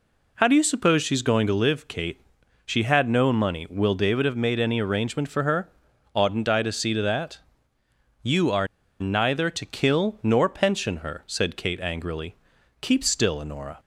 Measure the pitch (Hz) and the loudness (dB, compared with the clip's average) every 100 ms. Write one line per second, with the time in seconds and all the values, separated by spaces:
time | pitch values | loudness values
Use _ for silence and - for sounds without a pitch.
0 | _ _ _ - 233 285 302 254 170 160 | _ _ _ 0 4 4 4 2 2 2
1 | - 135 123 113 104 101 123 151 - - | 2 0 2 4 4 2 2 0 -6 -6
2 | 85 - _ _ _ _ - 117 113 147 | -6 -8 _ _ _ _ -4 -2 2 2
3 | 123 120 131 117 101 85 82 92 104 95 | 4 2 2 2 0 -2 -8 0 0 2
4 | 101 120 139 120 120 120 113 117 98 101 | 0 0 -2 -2 -2 0 0 0 0 -2
5 | 117 - 143 143 143 160 190 _ _ _ | -2 -4 -4 -2 -2 -2 -6 _ _ _
6 | _ 110 101 107 113 110 113 101 117 110 | _ 0 0 0 0 0 -2 -4 -2 -2
7 | 101 120 165 - _ _ _ _ _ _ | -2 -2 -6 -14 _ _ _ _ _ _
8 | _ _ 117 170 156 101 98 _ _ _ | _ _ -2 2 2 0 -2 _ _ _
9 | 95 101 120 143 165 - - - 135 147 | -2 2 0 0 -4 -4 -12 0 2 2
10 | 208 214 110 113 185 - 196 196 - 85 | 0 -2 2 4 2 2 0 0 -4 -6
11 | 78 76 - - 92 - 95 87 87 82 | -8 -12 -12 -4 -2 -2 -4 -4 -4 -4
12 | 85 78 80 - _ _ _ _ - 262 | -6 -6 -8 -14 _ _ _ _ -2 0
13 | - - 101 76 76 71 69 73 | 0 0 0 0 -8 -10 -10 -12